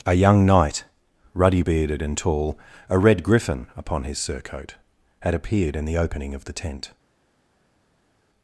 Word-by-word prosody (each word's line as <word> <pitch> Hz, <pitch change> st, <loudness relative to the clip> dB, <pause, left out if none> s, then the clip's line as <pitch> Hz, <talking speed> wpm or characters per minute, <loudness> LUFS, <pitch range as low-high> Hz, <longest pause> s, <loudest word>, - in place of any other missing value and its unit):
A 90 Hz, -, +2 dB
young 100 Hz, +1 st, +6 dB
knight, 90 Hz, -7 st, +4 dB, 0.5 s
ruddy 95 Hz, 0 st, +4 dB
bearded 80 Hz, -3 st, -1 dB
and 75 Hz, -1 st, -5 dB
tall, 75 Hz, -2 st, -2 dB, 0.3 s
a 95 Hz, -, +1 dB
red 110 Hz, +3 st, +6 dB
griffin 100 Hz, -, +1 dB
upon -, -, -6 dB
his -, -, -8 dB
surcoat, -, -, -7 dB, 0.5 s
had 90 Hz, -, 0 dB
appeared 90 Hz, -3 st, -2 dB
in 75 Hz, 0 st, -5 dB
the 80 Hz, +2 st, -3 dB
opening 75 Hz, -5 st, -4 dB
of 70 Hz, -, -14 dB
the -, -, -12 dB
tent. 70 Hz, -1 st, -10 dB
85 Hz, 150 wpm, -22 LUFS, 75-95 Hz, 0.5 s, young